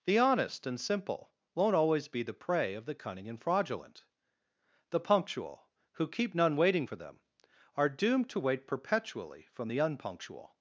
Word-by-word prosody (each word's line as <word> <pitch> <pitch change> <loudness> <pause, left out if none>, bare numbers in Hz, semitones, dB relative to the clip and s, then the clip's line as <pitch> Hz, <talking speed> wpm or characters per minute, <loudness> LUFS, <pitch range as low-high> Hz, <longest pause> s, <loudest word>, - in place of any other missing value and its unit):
The 195 +4 +5
honest 255 - +4
and 125 -2 -4
simple 205 +3 -3 0.2
won't 190 +4 +4
always 155 -2 +4
be 120 -5 -3
the - - -8
prey 170 - 0
of 110 +2 -10
the 150 - -6
cunning 95 -3 -10
and 115 0 -10
fraudulent. 180 +9 -2 0.8
The 170 - +1
punctual, 205 -1 0 0.2
who 160 - -1
keep 235 +6 -2
none 170 -2 +4
waiting 170 -4 +5
for - - -9
them, - - -14 0.6
are 145 +1 +4
doomed 235 - +2
to 210 - -3
wait 130 -4 0
perpetually 225 - -3
from 120 -2 -7
the 120 +5 -2
unpunctual. 150 -3 -4
165 Hz, 170 wpm, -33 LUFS, 135-205 Hz, 0.8 s, The